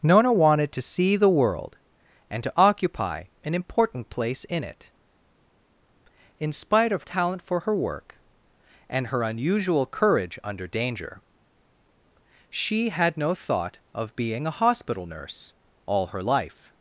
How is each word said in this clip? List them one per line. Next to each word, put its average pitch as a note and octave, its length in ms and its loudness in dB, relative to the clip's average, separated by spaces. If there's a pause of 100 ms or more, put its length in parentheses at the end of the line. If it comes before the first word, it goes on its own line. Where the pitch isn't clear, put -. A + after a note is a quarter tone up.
Nona G#3+ 300 6
wanted D3+ 380 4
to C3 100 -6
see F#3 340 0
the G3+ 140 4
world A2+ 480 0 (520)
and A2+ 140 -6
to - 120 -6
occupy E3+ 680 2 (200)
an D3+ 100 -2
important F3 560 -2
place A#2+ 360 -4
in E3 180 -6
it. - 280 -16 (1500)
In D#3 120 -2
spite A3 400 2
of G3 120 -2
talent F#3 400 -2
for F3 200 -2
her G#3+ 140 -2
work F#2 420 -4 (720)
and B2+ 200 -4
her B2 140 0
unusual D3 640 0
courage B2 580 0
under F#2+ 220 -6
danger, A2+ 560 -6 (1300)
she A3 400 -2
had E3+ 260 0
no D#3 180 0
thought F2+ 440 -4 (160)
of A2+ 200 -6
being A#2 320 -4
a D#3 100 -6
hospital A3+ 500 0
nurse - 460 -14 (340)
all F#2+ 200 0
her F#2 160 -6
life. A2 580 -4